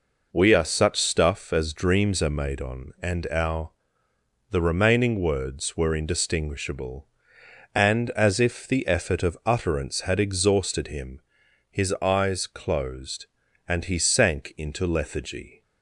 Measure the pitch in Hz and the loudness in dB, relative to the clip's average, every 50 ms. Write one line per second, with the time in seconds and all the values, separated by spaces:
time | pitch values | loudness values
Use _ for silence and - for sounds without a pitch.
0 | _ _ _ _ _ _ - 85 92 107 107 87 80 - - - 107 104 - - | _ _ _ _ _ _ 2 4 6 6 6 6 4 0 2 2 2 2 2 0
1 | - - - - 85 82 92 - - - 85 82 78 78 78 - - 90 92 98 | -4 0 2 4 4 2 2 0 -6 -2 -2 0 0 -2 -4 -2 2 2 4 4
2 | 104 104 95 - 90 76 73 73 71 69 69 67 67 65 64 65 65 - - _ | 2 2 0 0 0 -2 -2 -2 -4 -4 -4 -6 -8 -10 -10 -12 -14 -16 -14 _
3 | - 90 90 85 82 - 78 82 82 80 80 80 80 - _ _ _ _ _ _ | -6 -4 -4 -4 -4 -4 -2 -2 -2 0 -2 -4 -6 -8 _ _ _ _ _ _
4 | _ _ _ _ _ _ _ _ _ _ - 90 82 85 82 87 104 110 117 120 | _ _ _ _ _ _ _ _ _ _ 0 2 2 2 2 4 4 4 6 4
5 | 123 120 113 98 90 80 73 67 65 67 67 71 - - - - 82 80 80 78 | 4 2 0 0 0 0 0 0 -4 -6 -8 -8 -10 -8 -2 0 0 0 0 -2
6 | 78 76 87 - - - - 80 78 76 73 71 - - 71 65 65 64 65 69 | -2 -2 -2 -2 -2 -2 -2 -4 -4 -6 -8 -8 -8 -10 -8 -8 -8 -10 -10 -14
7 | - _ _ _ _ _ _ - - - - - - _ _ 104 101 104 107 117 | -16 _ _ _ _ _ _ -20 -20 -20 -20 -20 -20 _ _ 2 4 4 4 2
8 | 120 117 - - 110 104 92 - 120 120 - - - - 131 131 - - 87 82 | 0 -2 0 2 4 4 4 4 2 2 0 -4 -4 -2 -2 0 2 0 0 0
9 | - - 95 85 95 87 - - _ 110 120 117 - 90 78 69 67 69 - - | 0 -2 -2 0 0 -2 -2 -2 _ -2 -2 0 0 -2 -2 -2 -4 -6 -6 -6
10 | - - 92 101 104 101 98 90 101 104 98 101 95 - - 80 73 - 76 71 | -2 -2 0 0 0 -2 0 2 4 4 4 4 2 0 -6 -6 -6 -6 -8 -10
11 | 65 64 65 67 _ _ _ _ _ _ _ _ _ _ _ - 98 92 95 - | -10 -10 -14 -16 _ _ _ _ _ _ _ _ _ _ _ -2 -2 -2 -2 0
12 | - 95 95 98 98 98 95 92 - - _ - - - 85 71 67 65 64 64 | 2 2 2 2 2 0 0 -4 -6 -10 _ -10 -2 -2 0 0 -2 -4 -8 -12
13 | 65 - - - - _ _ _ _ _ _ _ _ - 87 87 87 - 90 85 | -12 -12 -14 -14 -14 _ _ _ _ _ _ _ _ -4 -4 -2 -2 -2 -2 0
14 | - - - - 120 92 73 69 _ - - - 76 76 73 - 92 87 82 78 | 0 0 4 4 4 2 2 -2 _ -14 -12 -10 -8 -8 -4 -4 -2 0 0 -2
15 | 71 - - 71 64 - - 60 - - - _ _ _ _ _ | -2 -4 -8 -10 -8 -8 -14 -14 -14 -16 -20 _ _ _ _ _